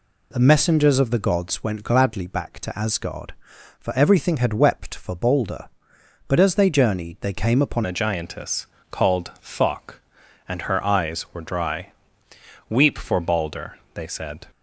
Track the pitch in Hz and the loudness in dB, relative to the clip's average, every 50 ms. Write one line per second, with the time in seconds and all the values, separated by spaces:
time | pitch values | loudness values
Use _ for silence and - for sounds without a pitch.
0 | _ _ _ _ _ _ - 123 123 135 151 147 - - 160 156 147 147 135 131 | _ _ _ _ _ _ 0 4 6 6 6 6 4 2 2 4 4 4 4 4
1 | 135 110 117 113 101 107 87 87 90 - - - - 110 107 104 104 - 117 127 | 2 2 0 0 2 2 0 0 0 -4 -8 -6 -4 -4 -4 -4 -2 0 2 4
2 | 131 120 - 98 90 92 - 87 82 - - - - - - 101 110 113 - - | 4 2 0 -6 -6 -4 -4 -4 -6 -6 -12 -10 -10 -8 -6 -4 -4 -4 -4 -4
3 | - 87 78 78 80 - - - - - - - - - _ _ - - - - | -6 -6 -6 -8 -12 -12 -16 -18 -20 -20 -20 -20 -20 -20 _ _ -10 -6 2 2
4 | 143 160 202 170 - 180 165 123 123 113 104 107 143 131 - _ - - - - | 4 6 4 4 4 0 0 0 0 0 2 4 4 4 4 _ -10 -12 -12 -10
5 | - - 92 87 - 120 139 143 110 85 80 - - - _ _ _ _ _ _ | -8 -8 -6 -2 0 2 2 2 0 -4 -8 -10 -12 -18 _ _ _ _ _ _
6 | _ _ _ _ _ - 131 147 190 196 185 - 196 190 143 143 127 110 95 92 | _ _ _ _ _ 0 4 4 4 4 4 2 2 2 4 4 4 4 2 -2
7 | 85 85 87 _ - 101 98 - 107 117 117 131 143 - - 123 101 92 90 - | -4 -8 -10 _ -6 -6 -2 0 2 2 4 2 2 0 0 -4 -2 -2 -2 -2
8 | 107 110 98 87 85 - - - 90 - - - - _ _ _ _ _ - - | -2 -2 -2 -4 -6 -8 -10 -12 -8 -8 -8 -8 -8 _ _ _ _ _ -2 0
9 | 110 95 92 90 85 - - - _ - - - 127 85 73 - _ - - - | 2 2 2 0 -2 -8 -16 -18 _ -18 -2 0 0 0 0 -4 _ -20 -20 -20
10 | _ _ _ _ - _ _ _ _ - 92 87 - - 98 92 - 101 101 95 | _ _ _ _ -20 _ _ _ _ -8 -8 -8 -4 -2 -2 -2 0 0 0 0
11 | 85 78 80 - - - _ 85 82 - 92 87 85 78 78 82 90 - _ _ | 0 -2 -6 -8 -10 -10 _ -12 -8 -4 -4 -2 -2 -2 -4 -6 -8 -14 _ _
12 | _ _ _ _ _ _ - - - - - - _ _ 110 123 151 147 - - | _ _ _ _ _ _ -20 -20 -20 -20 -20 -20 _ _ 2 2 2 2 2 -2
13 | - - 107 90 82 82 87 82 80 78 76 76 - - - - _ _ _ - | -4 -2 -2 0 0 0 0 0 -2 -4 -6 -10 -10 -12 -14 -20 _ _ _ -12
14 | 80 78 - - 82 73 76 78 - - _ _ | -10 -10 -10 -10 -10 -10 -10 -12 -16 -20 _ _